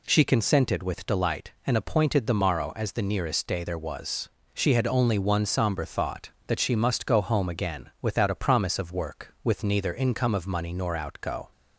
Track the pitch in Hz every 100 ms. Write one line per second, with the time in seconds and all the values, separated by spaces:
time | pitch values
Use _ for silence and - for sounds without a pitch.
0 | - - 143 120 - 143 127 90 90 87
1 | - 95 90 76 - _ - 113 - 156
2 | 156 - 113 107 95 87 73 98 110 -
3 | 101 104 82 78 - 90 87 82 78 71
4 | - - - _ _ - 151 120 113 127
5 | 123 104 98 104 104 - 110 90 80 -
6 | 78 - - _ - 113 - 113 120 -
7 | - 117 98 110 90 85 90 78 - _
8 | 117 117 101 95 - 123 95 - 87 90
9 | 78 - - _ 120 107 104 101 90 85
10 | 131 117 120 101 87 87 85 90 90 82
11 | 73 - - - - _ _